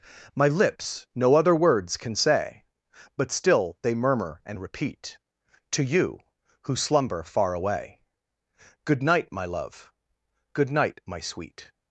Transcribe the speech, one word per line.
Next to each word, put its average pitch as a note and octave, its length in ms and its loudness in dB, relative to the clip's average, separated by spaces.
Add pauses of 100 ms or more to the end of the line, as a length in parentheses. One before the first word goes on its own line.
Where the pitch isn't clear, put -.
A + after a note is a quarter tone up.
(320)
My C#3 140 2
lips - 640 -2
no B2 220 6
other E3 200 6
words C3+ 400 2
can A#2 200 -8
say, A2+ 500 0 (520)
But C3 140 -2
still A2 520 2
they A#2+ 100 0
murmur A#2 500 -2
and G#2 160 -10
repeat - 600 -10 (540)
To D3+ 100 0
you, C3 380 0 (420)
who C3+ 120 -4
slumber B2+ 460 0
far F#2 320 -2
away, F2+ 480 -4 (840)
Good C3+ 200 0
night, E3 280 0
my F#2+ 140 -6
love! E2+ 460 -8 (600)
good C#3 180 -2
night, C#3 340 -2
my F2+ 140 -10
sweet! - 520 -14 (180)